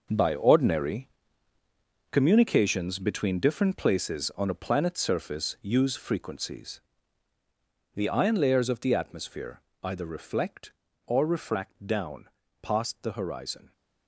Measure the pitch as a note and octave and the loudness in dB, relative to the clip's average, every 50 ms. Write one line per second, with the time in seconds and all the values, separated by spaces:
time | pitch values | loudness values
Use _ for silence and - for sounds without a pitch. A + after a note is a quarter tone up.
0 | _ _ G#2+ G#2 F#2 E2 D2+ C#2+ - A#2+ D3+ E3+ C#3 G2 E2 D2+ C#2+ D2 F2+ A#2+ | _ _ 0 2 2 2 0 4 6 6 8 8 6 2 2 2 0 -2 -4 -6
1 | C3 _ _ _ _ _ _ _ _ _ _ _ _ _ _ _ _ _ _ _ | -8 _ _ _ _ _ _ _ _ _ _ _ _ _ _ _ _ _ _ _
2 | _ _ - C#3+ C3 D#3 G3+ A3+ A#3 - - C3 G#2 G2 - F#2+ E2+ F2+ F#2 F#2+ | _ _ 0 2 4 6 6 6 6 6 4 2 4 4 0 -2 -2 -4 -6 -2
3 | F#2+ G#2 - - - G2 F#2 F2+ F2 C#3+ - - G3+ F#3+ F3+ - - A#2+ G2 F#2 | -4 -4 -2 0 -2 0 0 2 0 0 2 2 0 0 0 0 0 2 2 2
4 | - - E2+ D2 C#2+ - - - G2+ G2 F2+ _ - - A#2 C#3 E3 F3+ _ - | -2 -4 -6 -6 -6 -8 -4 -4 -4 -4 -4 _ -2 0 0 2 2 -2 _ -4
5 | - - F#2 E2 - - D2+ D#2 - - - _ - G2+ A2+ B2+ C3+ C3+ C3 - | -2 0 -2 -2 -2 -6 -8 -6 -6 -8 -10 _ -6 0 2 2 2 2 -2 -8
6 | - - A#2 F2+ - - D2 - - - C2+ A1 A1+ - - - _ _ _ _ | -4 -2 -2 -2 -2 -8 -10 -10 -10 -10 -10 -12 -12 -16 -18 -18 _ _ _ _
7 | _ _ _ _ _ _ _ _ _ _ _ _ _ _ _ _ _ _ _ G#2 | _ _ _ _ _ _ _ _ _ _ _ _ _ _ _ _ _ _ _ -4
8 | G#2 F#2+ E2 A#2 E3 G#3+ A3+ G3 D3+ C3 C3 B2+ B2 A#2+ B2 A#2 - C3 A#2 F#2 | -2 0 2 2 2 2 2 2 2 4 4 2 2 0 -2 -2 0 0 0 0
9 | D#2 - - D#2+ - - - D#2 C2 A#1+ B1 - _ _ _ _ - F#2 G2 F2 | 0 -6 -10 -14 -14 -10 -10 -10 -10 -10 -12 -16 _ _ _ _ -8 -6 -6 -6
10 | F2 E2 D#2+ D2+ - - - A2+ D#3+ G3+ _ - - - _ _ _ _ _ _ | -6 -8 -8 -10 -10 -6 -4 -4 -4 -4 _ -16 -20 -20 _ _ _ _ _ _
11 | _ - A#2+ C3 D3+ D#3+ E3+ D#3+ - - A2+ G2 G2 _ _ _ G2+ G2 A2 G#2 | _ 0 0 0 2 2 -2 -4 -2 -4 -4 -4 -4 _ _ _ -4 -4 -2 -2
12 | F2+ D2+ D2 A#1 G1+ _ _ _ _ _ _ _ - - G#2+ A2 A#2 - - _ | -2 -6 -10 -12 -16 _ _ _ _ _ _ _ -4 -2 -2 -2 -2 -4 -10 _
13 | - A2+ G2+ A#2 F#2+ E2+ D2 B1+ C2 C2 - - - - _ _ _ _ _ _ | -8 -8 -6 -4 -6 -6 -6 -8 -8 -10 -12 -12 -16 -20 _ _ _ _ _ _
14 | _ | _